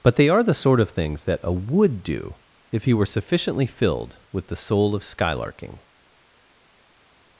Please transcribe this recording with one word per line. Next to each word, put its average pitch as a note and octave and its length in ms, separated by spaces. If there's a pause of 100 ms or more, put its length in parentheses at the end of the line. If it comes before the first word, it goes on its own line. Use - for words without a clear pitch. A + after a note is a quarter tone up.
But B2 120
they D3 140
are G#3 140
the A3 100
sort C3 260
of G#2+ 100
things D#2 340
that F2+ 200
a F2 80
would A2+ 520
do A1 320 (360)
if A2+ 140
he B2+ 80
were G#2 120
sufficiently C3+ 640
filled B1+ 520 (140)
with F#2+ 160
the G#2 80
soul G#2 400
of F#2+ 80
skylarking." - 760 (1600)